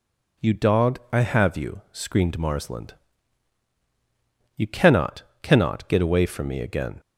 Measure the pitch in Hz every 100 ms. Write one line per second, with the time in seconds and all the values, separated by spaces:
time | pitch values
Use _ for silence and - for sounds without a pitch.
0 | _ _ _ _ 110 98 110 107 123 127
1 | _ 120 117 120 95 80 62 - _ -
2 | - 104 87 80 78 73 - 58 52 -
3 | _ _ _ _ _ _ _ _ _ _
4 | _ _ _ _ _ - 110 - - 98
5 | 67 - _ _ - 135 78 50 - 92
6 | 85 87 87 - 69 67 60 78 62 50
7 | _